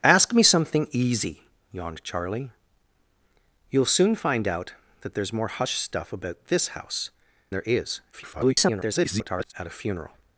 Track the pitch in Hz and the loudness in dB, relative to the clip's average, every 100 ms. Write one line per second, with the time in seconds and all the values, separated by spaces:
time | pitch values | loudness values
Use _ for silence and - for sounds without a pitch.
0 | 135 185 - 233 214 170 156 151 151 123 | 8 6 6 6 6 6 4 0 0 0
1 | 123 120 95 78 _ _ _ 95 85 80 | 0 0 -4 -8 _ _ _ -10 -8 -10
2 | - 90 87 110 135 _ _ _ _ _ | -6 -4 -2 -4 -8 _ _ _ _ _
3 | _ _ _ _ _ _ _ 135 123 - | _ _ _ _ _ _ _ 0 2 4
4 | 196 220 160 123 98 87 90 - _ _ | 4 2 0 0 0 -2 -6 -16 _ _
5 | 104 - 98 110 110 - 127 - - 87 | -8 -4 -4 -2 -4 -2 -4 -4 -4 -6
6 | - 101 90 - - - - - - - | -6 -8 -8 -10 -2 -2 -2 -8 -10 -10
7 | - _ _ _ _ 95 110 120 - - | -10 _ _ _ _ -6 0 -2 -2 -12
8 | _ - - - 127 127 139 104 107 127 | _ -20 -16 0 2 4 2 0 -2 0
9 | 175 101 - 90 - - 87 - 110 90 | 0 -2 -4 -6 -6 -10 -12 -6 -6 -4
10 | 76 _ _ | -8 _ _